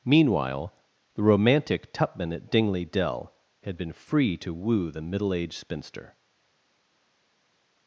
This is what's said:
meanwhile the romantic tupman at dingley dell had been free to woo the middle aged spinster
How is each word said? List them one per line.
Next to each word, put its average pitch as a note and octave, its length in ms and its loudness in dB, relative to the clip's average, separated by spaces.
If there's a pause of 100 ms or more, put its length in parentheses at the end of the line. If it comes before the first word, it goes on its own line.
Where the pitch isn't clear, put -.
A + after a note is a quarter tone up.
meanwhile F2 680 2 (400)
the G#2+ 100 -4
romantic G#2+ 680 4
tupman F2 400 -4
at - 160 -10
dingley G2+ 360 2
dell E2 480 -4 (300)
had F2+ 140 -10
been E2 160 -8
free B2+ 440 -2
to E2+ 160 -8
woo F#2+ 360 -2
the D2+ 120 -10
middle F#2+ 320 -2
aged E2+ 240 -6
spinster - 580 -12 (1700)